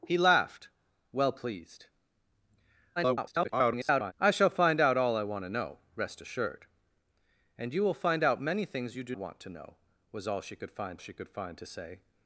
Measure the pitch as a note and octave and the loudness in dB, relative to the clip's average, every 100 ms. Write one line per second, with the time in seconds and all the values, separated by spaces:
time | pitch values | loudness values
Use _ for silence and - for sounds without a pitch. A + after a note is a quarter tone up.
0 | - F3 F3+ E3 E2+ - - _ _ _ | 0 4 6 6 4 -8 -20 _ _ _
1 | _ B2 C#3 - B2 F#2+ E2 - - _ | _ 0 0 0 -8 -8 -12 -20 -20 _
2 | _ _ _ _ _ _ _ _ _ F3 | _ _ _ _ _ _ _ _ _ 0
3 | E3 B2 A2+ E3 B2 A#2+ B2 A#2+ C3 C3+ | 2 2 -2 -2 0 2 2 2 2 2
4 | G2+ - G3+ F#3 G3 - E3+ D#3 D3 B2+ | 0 2 2 4 2 4 4 6 4 4
5 | B2+ A2 G#2 G2+ F#2 A2+ E2 C#2 _ - | 4 2 -2 -4 -4 -4 -4 -10 _ -8
6 | G2 - E2 - G#2 C#2 - _ _ _ | -8 -8 -10 -4 -4 -6 -20 _ _ _
7 | _ _ _ _ _ - A#2+ D#3 G#3 E3 | _ _ _ _ _ -10 -6 0 0 0
8 | F3+ D#3+ D#3 B2 C#3+ G3 F#3+ C3+ B2 C3 | 0 4 2 2 -2 -4 -4 -6 -6 -8
9 | B2 B2 F2+ - F#2+ E2 D2+ D2+ _ _ | -8 -8 -8 -10 -14 -14 -16 _ _ _
10 | _ G#2+ G2 G2 - G#2 G2 - G2 F2 | _ -8 -4 -4 -6 -12 -12 -8 -8 -10
11 | - - F#2 - F2+ E2 F2+ - E2+ F#2+ | -14 -14 -12 -10 -10 -10 -14 -12 -14 -16
12 | _ _ | _ _